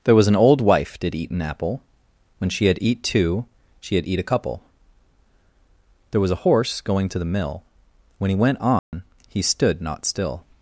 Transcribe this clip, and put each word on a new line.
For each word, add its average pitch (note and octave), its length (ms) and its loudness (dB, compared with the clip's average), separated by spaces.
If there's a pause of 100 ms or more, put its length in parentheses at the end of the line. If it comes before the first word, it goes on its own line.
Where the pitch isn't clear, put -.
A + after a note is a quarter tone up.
There A#2 120 6
was G#2+ 120 6
an G#2 80 4
old B2+ 260 6
wife F#2 380 2
did F2 160 -6
eat E2 160 -8
an F2 120 -6
apple, E2+ 420 -6 (540)
When F#2 120 -2
she - 160 -2
had F#2 140 4
eat A#2 240 -2
two, F#2+ 420 0 (360)
she - 140 -4
had E2 100 0
eat F2+ 140 -2
a F2 100 -8
couple. F2+ 320 -4 (1500)
There G#2+ 100 2
was F#2 100 0
a F2+ 160 -2
horse A#2+ 340 2
going F#2+ 280 -2
to F#2+ 100 -6
the E2+ 140 -4
mill, D#2+ 320 -6 (540)
When G2 120 -2
he F#2+ 60 0
went B2 240 0
on, A2 420 -2 (260)
he G2 140 -6
stood F2+ 400 0
not D#2 240 -10
still. D#2+ 380 -6 (180)